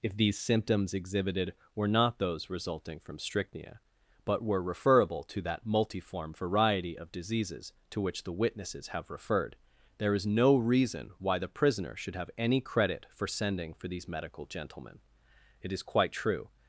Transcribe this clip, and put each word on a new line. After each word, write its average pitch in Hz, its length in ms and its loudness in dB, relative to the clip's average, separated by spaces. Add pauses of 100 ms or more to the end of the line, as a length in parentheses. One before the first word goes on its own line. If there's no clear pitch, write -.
If 101 160 -2
these 104 220 4
symptoms 107 540 2
exhibited 95 600 -2 (220)
were 104 120 0
not 113 320 4
those 87 300 -2
resulting 85 500 -8
from 78 200 -14
strychnia, - 600 -6 (460)
but 101 180 0
were 101 180 0
referable 90 640 4
to - 180 -6
that 82 240 -6
multiform 95 680 -2
variety 95 640 2
of - 140 -14
diseases 90 640 -4 (180)
to 107 100 -2
which 95 220 -2
the 92 80 -8
witnesses 90 580 -4
have 82 220 -6
referred, 78 460 -2 (420)
there 104 160 2
is 98 100 -2
no 120 320 6
reason 117 600 2
why 92 200 0
the 90 100 -4
prisoner 101 480 0
should 87 200 -10
have 90 220 -6
any 120 240 2
credit - 520 0
for - 140 -4
sending 90 460 -4
for - 140 -10
these 90 200 -6
medical 82 380 -8
gentlemen. 69 540 -12 (640)
It 92 100 -6
is 92 100 -4
quite 95 300 2
true 87 380 -2 (180)